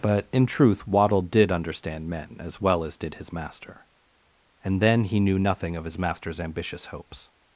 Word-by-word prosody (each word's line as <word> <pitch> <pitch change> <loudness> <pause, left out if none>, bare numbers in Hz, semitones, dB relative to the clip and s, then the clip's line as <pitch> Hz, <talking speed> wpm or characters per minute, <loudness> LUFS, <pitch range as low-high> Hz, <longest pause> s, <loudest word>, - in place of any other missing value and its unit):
But 105 -1 +1
in 130 0 +5
truth 125 - +3
Waddle 100 -1 +4
did 100 +3 +4
understand 80 -2 -5
men 80 -3 -9
as - - -10
well 95 -4 +2
as 80 - -8
did - - -8
his - - -11
master; - - -11 0.8
and 95 0 -1
then 115 +2 +5
he 105 +1 0
knew 100 -1 +3
nothing 95 -3 -1
of 80 -1 -8
his 80 +2 -9
master's 85 -2 -4
ambitious 80 -2 -7
hopes. - - -15
95 Hz, 185 wpm, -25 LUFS, 85-105 Hz, 0.8 s, in